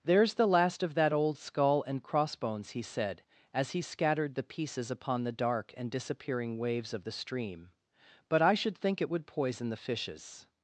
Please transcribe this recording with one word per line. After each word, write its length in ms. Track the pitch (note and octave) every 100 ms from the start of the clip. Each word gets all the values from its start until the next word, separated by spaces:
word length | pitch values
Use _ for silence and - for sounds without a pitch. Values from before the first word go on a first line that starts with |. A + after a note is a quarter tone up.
"There's 300 | D3+ F#3 A3
the 140 | - A3
last 340 | F3 F3 -
of 140 | F3
that 180 | D3+ D#3
old 240 | D3+ D3+ D3
skull 460 | - - C#3 C#3+
and 160 | C3+ C3+
crossbones," 720 | - D3+ D3+ - A#2+ G#2+ G2+
he 100 | B2
said 400 | A2+ - G#2 F2 _ _ _
as 200 | B2+ C3+
he 100 | F3
scattered 500 | - - D#3 D#3 D3
the 80 | C3
pieces 480 | - - D3+ - A#2
upon 360 | B2 - B2
the 60 | A#2+
dark 440 | A#2 A#2+ A#2+ - -
and 140 | A#2+
disappearing 680 | C3 - B2+ - B2 A#2 A2+
waves 340 | A#2+ A#2+ A2+
of 140 | G#2+
the 80 | G2+
stream; 600 | - - B2+ A2 E2+ F2 _ _ _ - - _
"but 120 | D#3+
I 120 | E3
should 240 | G#3 A3 F#3
think 240 | G3 G3
it 80 | C#3+
would 160 | E3+ D3
poison 420 | - C3 B2 A#2+
the 160 | A2
fishes." 640 | - A2+ - D#2 - - - _